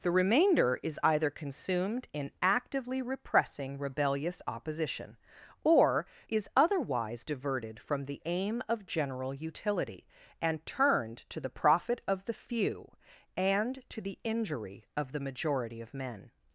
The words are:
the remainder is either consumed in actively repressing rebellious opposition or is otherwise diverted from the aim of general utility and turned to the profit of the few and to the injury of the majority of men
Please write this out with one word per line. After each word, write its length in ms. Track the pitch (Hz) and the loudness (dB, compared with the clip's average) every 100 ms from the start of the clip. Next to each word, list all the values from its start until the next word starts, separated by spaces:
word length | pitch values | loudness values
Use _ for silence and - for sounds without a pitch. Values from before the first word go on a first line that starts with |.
the 100 | 180 | 2
remainder 680 | 180 185 247 403 262 127 127 | 2 4 4 4 4 4 2
is 180 | 165 147 | -4 0
either 260 | 156 156 151 | 2 2 0
consumed 760 | - 143 139 - 180 190 240 - | -2 -8 -6 -2 0 0 -4 -6
in 200 | 151 139 _ | -6 -8 _
actively 600 | 185 226 - 277 240 262 | 0 0 -2 -6 -4 -4
repressing 760 | 247 269 - 190 147 - 135 139 | -4 -8 2 2 2 -4 -6 -4
rebellious 640 | 139 135 143 139 160 180 - | -4 0 0 0 -2 -4 -6
opposition 720 | 113 - 156 156 - - 120 - - - - | -6 -6 -2 -2 -4 -10 -14 -20 -20 -20 -2
or 440 | 302 320 147 131 - - - | 4 6 6 4 -2 -18 -4
is 200 | 220 - | -2 2
otherwise 680 | - 330 392 175 123 110 117 | 4 4 2 0 -2 -2 -6
diverted 580 | - 135 139 131 113 110 | -4 -4 -2 -2 -4 -12
from 240 | - 143 | -4 -4
the 160 | 139 143 165 | -2 -6 -4
aim 360 | 175 196 233 - | -2 -2 -4 -2
of 180 | 226 190 | -4 -2
general 460 | 165 139 127 131 | -2 -2 -2 -4
utility 760 | 135 160 - 208 202 127 95 _ - - _ | -4 -6 -4 -2 0 -2 -6 _ -20 -20 _
and 240 | 165 160 - | -2 -2 -6
turned 580 | - 277 180 113 113 - | 2 4 4 0 -10 -10
to 100 | - | -8
the 80 | 135 | -6
profit 540 | - 143 170 - 240 - | 2 4 4 2 -4 -2
of 200 | 190 - | -2 -2
the 80 | |
few 580 | 220 - 233 175 92 - - - - _ - | -8 -4 0 0 -2 -12 -20 -20 -20 _ 0
and 460 | 190 196 226 262 - | 2 2 0 -4 -8
to 140 | - | -6
the 160 | 185 - | -6 -6
injury 600 | 226 226 202 135 101 104 _ - | -2 -2 0 -2 -4 -10 _ -6
of 140 | 139 | -4
the 80 | 139 | -4
majority 600 | 139 131 160 139 117 117 | -4 -2 0 0 0 -6
of 140 | 113 | -8
men 380 | 135 131 104 104 _ _ | -6 -6 -6 -14 _ _